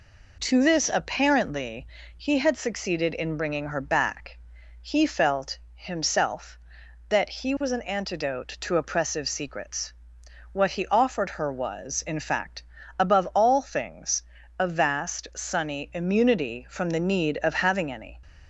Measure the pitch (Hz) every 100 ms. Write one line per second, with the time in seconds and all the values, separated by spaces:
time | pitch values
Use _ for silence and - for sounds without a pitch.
0 | - - - - - 254 277 320 - 185
1 | - - 277 277 143 143 123 113 - -
2 | - - - 285 294 254 247 202 - 165
3 | 165 - 165 156 156 147 147 143 135 156
4 | 120 - - - - - - - - 294
5 | 311 - 156 139 135 - - - - 170
6 | 151 196 135 107 - - - - - -
7 | - 208 - - 262 277 269 247 - 202
8 | 190 170 147 127 - - - 175 - 175
9 | 151 156 135 - 139 104 - - - -
10 | - - - - - 190 196 - - 214
11 | 262 - 190 - 151 127 123 98 113 -
12 | - 156 - 127 - - - - - -
13 | 185 196 175 196 226 269 - 151 110 80
14 | - - - - - - 185 165 151 143
15 | 170 - - - - 180 151 143 143 175
16 | 175 208 240 214 127 120 - - 180 165
17 | 180 196 156 147 160 - 180 190 156 120
18 | 95 - - -